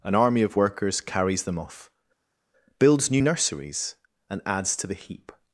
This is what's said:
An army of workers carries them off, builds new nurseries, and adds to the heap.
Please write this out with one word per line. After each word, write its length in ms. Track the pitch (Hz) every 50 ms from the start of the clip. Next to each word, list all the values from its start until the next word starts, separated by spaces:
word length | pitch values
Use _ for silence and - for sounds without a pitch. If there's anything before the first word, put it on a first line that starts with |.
| -
An 120 | 101 98
army 260 | 107 120 123 120 117
of 160 | 110 104 -
workers 460 | 104 101 101 101 - 104 98 92 -
carries 420 | - - - 95 92 95 95 87 -
them 160 | 98 90
off, 340 | 82 80 - - - - _ _ _ _ _ _ _ _ _ _ _ _ _ _ _ _ _ _
builds 320 | _ 131 143 151 139 - -
new 140 | 131 135
nurseries, 720 | 131 147 170 - - - - 71 69 73 71 - - - - _ _ _ _ _ _ _
and 120 | 98 98 -
adds 300 | - 98 98 95 - -
to 100 | - -
the 60 | 92 98
heap. 380 | - - - 98 - _ - - _ _ _